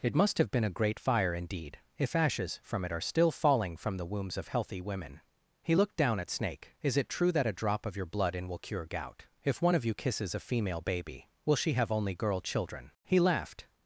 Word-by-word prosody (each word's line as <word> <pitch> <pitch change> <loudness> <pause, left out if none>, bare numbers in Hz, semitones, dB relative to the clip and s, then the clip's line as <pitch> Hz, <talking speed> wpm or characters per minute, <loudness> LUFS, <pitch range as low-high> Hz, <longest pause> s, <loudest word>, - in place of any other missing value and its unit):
"It 120 - 0
must 200 +3 +4
have - - +5
been 120 +2 +2
a 105 - +1
Great 110 +2 0
Fire 105 -9 +2
indeed 85 -4 -7 0.2
if - - 0
ashes - - +1
from - - -3
it 90 - -4
are 85 -1 -2
still 165 +1 +6
falling 125 - +3
from 95 +3 -3
the 90 - -4
wombs 95 0 -4
of - - -5
healthy 90 - -2
women." 90 -7 -7 0.4
He 165 - +3
looked 200 +4 +4
down 120 - +3
at 90 - -7
Snake. - - -4
"Is 140 -1 +1
it 140 - +2
true 175 0 +2
that 145 -7 +3
a 100 -5 -2
drop 105 0 0
of 100 -2 -5
your 95 - -3
blood 90 0 -1
in 90 0 -5
will 90 -1 -6
cure 80 - -6
gout? 80 - -8 0.2
If 140 - 0
one 175 0 +5
of 145 -9 +2
you 110 - +1
kisses - - -2
a - - -1
female 95 -9 -2
baby, 90 -1 -4 0.2
will 150 - +6
she 155 +3 +2
have 120 -3 +1
only 105 -3 0
girl 95 0 -1
children?" 65 -3 -4
He 185 - +5
laughed. 180 -1 +1
105 Hz, 240 wpm, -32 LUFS, 90-135 Hz, 0.4 s, still